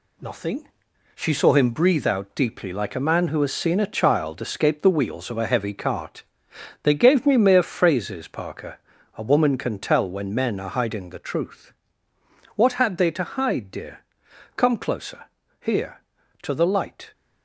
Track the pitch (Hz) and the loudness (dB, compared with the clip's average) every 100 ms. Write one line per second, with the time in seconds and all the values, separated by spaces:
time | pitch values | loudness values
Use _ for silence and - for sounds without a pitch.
0 | _ _ 107 - 165 254 - _ _ _ | _ _ -14 -8 -6 -6 -10 _ _ _
1 | _ - - 147 165 139 123 117 180 165 | _ -6 -2 4 6 6 4 2 2 2
2 | 117 98 104 - 123 - 98 92 104 - | 0 -2 -4 -2 -2 -2 -8 -4 -4 -2
3 | 143 170 175 151 143 - 170 185 214 - | 0 0 0 0 -2 -2 -2 0 -2 0
4 | 156 107 78 80 117 - 151 151 - 160 | 2 2 -2 -8 -10 0 0 4 2 2
5 | 120 85 - 113 113 123 101 101 139 101 | -2 -4 -8 -4 0 0 -2 -4 -4 -4
6 | 80 - _ _ _ - - - - 151 | -8 -18 _ _ _ -20 -20 -4 0 6
7 | 240 294 285 262 196 185 - - 175 135 | 6 6 4 4 6 4 2 2 2 2
8 | 95 90 - - 87 - 87 - _ _ | -2 -10 -12 -10 -10 -10 -14 -14 _ _
9 | _ - 110 147 151 131 123 104 - 147 | _ -12 2 4 4 2 -2 -6 0 0
10 | 95 98 101 110 131 98 95 127 117 113 | 0 -4 -4 -2 -2 -4 -4 -4 -4 -4
11 | 90 90 - 165 - - - _ _ _ | -8 -12 -6 -6 -6 -12 -20 _ _ _
12 | _ _ _ _ _ - 247 - 240 180 | _ _ _ _ _ 0 0 2 -2 2
13 | 170 156 175 - 262 160 95 101 78 - | 0 0 -8 -4 -2 -2 -6 -10 -12 -16
14 | _ _ _ - - - 247 233 - 104 | _ _ _ -20 -18 0 0 2 -2 -4
15 | - - - _ _ _ - 196 80 - | -6 -16 -20 _ _ _ -2 -2 -2 -10
16 | _ _ _ _ - 135 170 196 - - | _ _ _ _ -8 -2 0 0 -4 -12
17 | - _ _ _ | -20 _ _ _